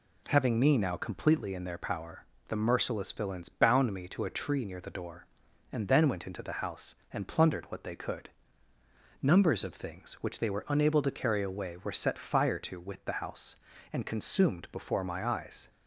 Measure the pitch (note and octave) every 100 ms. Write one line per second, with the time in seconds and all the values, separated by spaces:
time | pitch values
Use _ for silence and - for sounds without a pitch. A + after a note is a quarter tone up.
0 | _ _ - D3 C3 A#2 C#3 C3+ F#2+ F2+
1 | - F#2+ D#3 D#3 G2+ F#2 F2+ F2 - E2+
2 | E2 E2+ - _ - G#2+ A2 A#2+ - G#2+
3 | F#2 - G2+ F#2 F2+ _ B2 B2+ B2+ F#2+
4 | F2+ - G2 - - C#3+ G#2 F#2 F#2 F#2
5 | F2 D#2+ - _ _ _ _ B2+ G2 C3+
6 | D#3 F2+ - F2+ - D#2 F#2 E2 - -
7 | _ - F#2+ - D#3+ F#2+ - - F2+ F2
8 | - E2+ - _ _ _ _ _ _ _
9 | _ _ C#3 F3+ F#3 G#2+ F#2+ - E2+ E2
10 | - - A2 - A2 G2 - D3 D3+ D3
11 | C#3 - B2 G#2 G2 F#2+ F#2 F2 G#2 -
12 | C#3 - - C3+ C#3 F2 - F2+ F#2 F#2+
13 | - - F2 - - - _ - - C3+
14 | - A2 - - F3+ F2 - F#2+ - G#2
15 | F#2+ F2+ A2+ G2+ - - - _